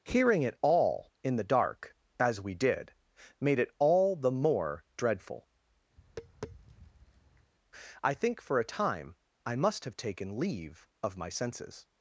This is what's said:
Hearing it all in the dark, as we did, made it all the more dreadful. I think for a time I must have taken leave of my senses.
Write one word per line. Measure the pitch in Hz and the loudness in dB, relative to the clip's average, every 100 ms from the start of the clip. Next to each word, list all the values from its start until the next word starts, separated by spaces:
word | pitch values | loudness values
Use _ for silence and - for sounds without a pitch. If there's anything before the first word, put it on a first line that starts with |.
Hearing | - 247 254 196 | 0 2 4 4
it | 123 - | 0 0
all | 143 170 107 57 - _ | 4 4 4 0 -10 _
in | 135 | -2
the | 120 | -2
dark, | 101 127 85 - - _ _ - | 2 2 2 -4 -18 _ _ 0
as | 123 104 | 0 0
we | 98 | -6
did, | 90 127 90 - _ _ _ - _ | 0 0 0 -6 _ _ _ -20 _
made | 139 131 | 0 2
it | 120 _ | 0 _
all | 147 180 190 | 4 6 4
the | 175 127 | 2 0
more | 127 151 117 78 73 _ - | 2 2 2 -2 -6 _ -4
dreadful. | 120 101 - - _ _ _ _ _ - _ - - _ - - - - - _ - _ _ _ _ _ _ - - - | -2 -2 -6 -16 _ _ _ _ _ -20 _ -16 -16 _ -14 -14 -20 -20 -20 _ -20 _ _ _ _ _ _ -20 -20 -4
I | - | -2
think | 143 233 240 | 0 -2 -2
for | - 131 | 0 0
a | 113 | 0
time | - 202 92 71 - _ _ | -2 -2 -2 -8 -18 _ _
I | - 120 | -6 0
must | 190 - | 0 0
have | 127 - | -10 -8
taken | 113 92 95 104 | -8 -6 -6 -4
leave | 190 107 78 73 _ _ | -4 -4 -8 -14 _ _
of | 107 95 | -6 -6
my | 87 | -10
senses. | - 120 - 92 - _ _ | -6 -6 -6 -14 -16 _ _